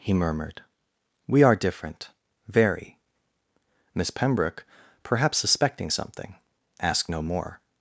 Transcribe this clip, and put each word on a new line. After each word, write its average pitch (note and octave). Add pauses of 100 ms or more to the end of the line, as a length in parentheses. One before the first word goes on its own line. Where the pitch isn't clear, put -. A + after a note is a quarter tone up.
He G2
murmured, D#2+ (640)
"We C#3
are B2
different, - (380)
very," G#2 (960)
Miss F2+
Pembroke, A2 (380)
perhaps B2
suspecting -
something, - (440)
asked E2+
no D#2+
more. E2+ (200)